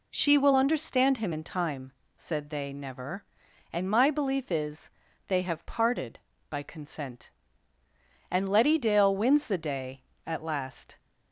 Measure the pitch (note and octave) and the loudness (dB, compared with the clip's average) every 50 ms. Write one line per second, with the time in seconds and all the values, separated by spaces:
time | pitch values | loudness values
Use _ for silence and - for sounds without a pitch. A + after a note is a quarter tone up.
0 | _ _ - - - D4 C#4+ C#4+ B3+ C#4+ C#4 C4 C4+ C#4 D#4+ D4 - - - B3+ | _ _ -4 -2 2 4 4 6 6 6 6 6 4 2 2 0 -2 -2 2 2
1 | C4 C#4 C4+ A#3 A3 F3+ D#3+ D#3 D#3 - - F#3 F3 D#3+ C#3+ C3 C3 C3 _ _ | 4 4 2 2 0 -4 -2 -4 -6 -6 -4 -2 -2 -2 -2 -6 -8 -12 _ _
2 | _ _ _ _ - - E3+ D3+ D3 D3 D#3 D3 C#3 C#3 C#3 C#3+ C#3+ C3+ B2 C3 | _ _ _ _ -6 -4 -4 -4 -4 -4 -6 -6 -6 -6 -6 -8 -8 -8 -8 -8
3 | B2+ C#3 F3 G#3 _ _ _ _ _ _ _ _ _ _ - F3 F#3 F#3+ G#3 A3+ | -8 -8 -8 -8 _ _ _ _ _ _ _ _ _ _ -4 -4 -2 2 4 4
4 | C4 D4 C#4 D4+ C#4+ C4+ C4+ C4+ C4 - F3+ D#3 D3+ D3+ D3+ - - - _ _ | 4 4 2 0 0 0 -2 -2 -2 -2 -2 -2 -2 -4 -6 -10 -16 -20 _ _
5 | _ _ _ _ _ - F#3+ F#3 F3+ F3+ E3 - _ - - - A3+ A#3 A#3+ G3 | _ _ _ _ _ -2 -2 -2 0 -2 -4 -6 _ -10 -2 0 0 0 0 -2
6 | C3+ A#2 - - _ _ _ _ _ _ D#3 C#3+ C#3+ - - D#3+ D3 - - - | -6 -8 -10 -18 _ _ _ _ _ _ -6 -6 -6 -8 -10 -12 -12 -10 -8 -6
7 | D3 C3 A#2+ - - - _ _ _ _ _ _ _ _ _ _ _ _ _ _ | -6 -6 -8 -12 -18 -20 _ _ _ _ _ _ _ _ _ _ _ _ _ _
8 | _ _ _ _ _ _ - F#3 G3 F#3+ G3 G#3 A#3+ D4+ D#4 D4+ A#3 A3 G#3 G#3 | _ _ _ _ _ _ -2 -2 0 2 4 4 4 4 2 2 2 2 4 4
9 | G3+ G3 G3 G3 A3 B3+ C#4+ D4 - - G#3 E3+ D#3 D3+ C#3 C3+ C3 C3 C3 - | 4 4 4 2 4 4 4 4 4 0 -4 -2 -2 -4 -4 -4 -4 -8 -10 -14
10 | _ _ _ _ _ E3 E3 B2 C#3+ D#3+ D#3 C#3+ C3 C3 - - - - - _ | _ _ _ _ _ -6 -6 -6 -4 -4 -4 -4 -4 -6 -10 -14 -18 -18 -20 _
11 | _ _ _ _ _ _ | _ _ _ _ _ _